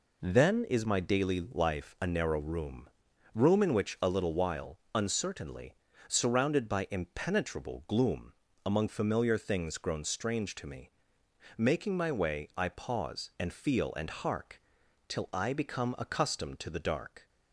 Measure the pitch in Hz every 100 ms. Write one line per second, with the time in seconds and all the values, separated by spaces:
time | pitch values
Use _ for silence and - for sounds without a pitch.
0 | _ _ 92 92 160 226 233 120 110 98
1 | 90 98 95 92 87 82 82 73 - -
2 | 92 85 82 78 73 82 73 64 - _
3 | _ _ - - 147 196 196 110 95 -
4 | 95 95 87 80 92 76 69 85 _ 113
5 | 101 - 185 196 73 64 - _ _ -
6 | - - 123 123 143 147 107 98 98 95
7 | 87 - - 202 147 - 67 64 - 107
8 | 127 69 58 _ _ _ 101 104 107 -
9 | 104 110 120 110 - 98 80 - 90 78
10 | - - 117 117 98 - 73 67 - _
11 | _ _ _ _ - - 113 170 214 185
12 | 165 123 80 73 73 - 90 - - 120
13 | 71 - - - 87 - - 120 71 -
14 | 80 - 165 92 - - _ _ _ _
15 | _ - - 92 107 143 143 - 123 -
16 | - - 147 - 73 69 - 80 87 76
17 | - - _ _ _